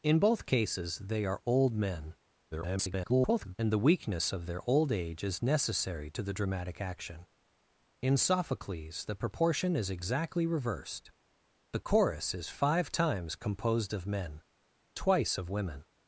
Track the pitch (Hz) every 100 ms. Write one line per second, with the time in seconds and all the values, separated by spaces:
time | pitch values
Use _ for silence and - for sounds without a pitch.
0 | 151 160 202 233 - 123 107 - 87 -
1 | 98 110 98 98 - 127 135 107 101 85
2 | 78 - _ _ _ 80 85 95 95 92
3 | 90 127 170 226 92 92 113 104 120 180
4 | - 85 - 90 87 87 - 139 156 101
5 | 85 82 101 95 123 151 - 101 - 82
6 | 76 - 98 95 98 95 90 - 95 92
7 | - 82 87 _ _ _ _ _ _ _
8 | 131 135 - 185 170 131 - 85 78 -
9 | - 104 90 - 165 156 180 156 95 90
10 | 90 131 165 175 165 165 120 80 - -
11 | - _ _ _ _ _ _ 107 - 220
12 | 160 78 - 92 - - 139 165 165 -
13 | 165 101 87 - 110 98 117 113 104 95
14 | 92 101 87 76 _ _ _ _ _ -
15 | 185 185 113 - 85 101 95 71 - _